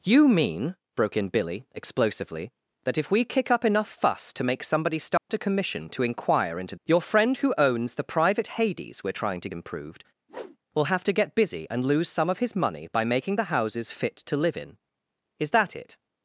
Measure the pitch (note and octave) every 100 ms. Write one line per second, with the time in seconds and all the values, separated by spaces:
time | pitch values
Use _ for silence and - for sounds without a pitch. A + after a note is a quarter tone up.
0 | - C4 D4 F#3 A#2 D#2+ C#3+ - _ -
1 | G#2+ G#2+ G2 A2+ E2+ F#2+ - - - -
2 | A2 - G2+ D#2+ F#2 _ _ _ - D#3
3 | D3 G#3+ A#3+ C4+ B3 A#3+ A3+ G#3 G#3+ -
4 | D#3+ F#2+ - - B2+ C3 - D#3 D#3+ D#3+
5 | - F3+ _ A3 G3+ G3 F#3 - D#2+ -
6 | B2 A#2+ - D3 F#2 E2+ F#2 F#2 - E3+
7 | - G#3+ A3+ C4 C#4 G#3+ C#3 A#2+ A#2+ -
8 | - E3 E3+ G#3 G#3 - A3+ - A1+ -
9 | F#2+ - G#2+ F2+ F#2+ E2+ - D#2+ D2 -
10 | - _ _ - - - _ D#3 C#3+ F3+
11 | - F#3+ F3+ - G#3 E2+ D#2+ A#2+ C3 D3
12 | E3+ - E3 F#3 A#3+ F#3+ B2+ D2+ D#2+ A2+
13 | A2+ B2+ - G3 F3+ D3 A2 A#2 A2+ -
14 | A#2 - - C#3+ E3 G#2+ C#2+ - _ _
15 | _ _ _ _ D3+ A#3 F#3+ - - -
16 | _ _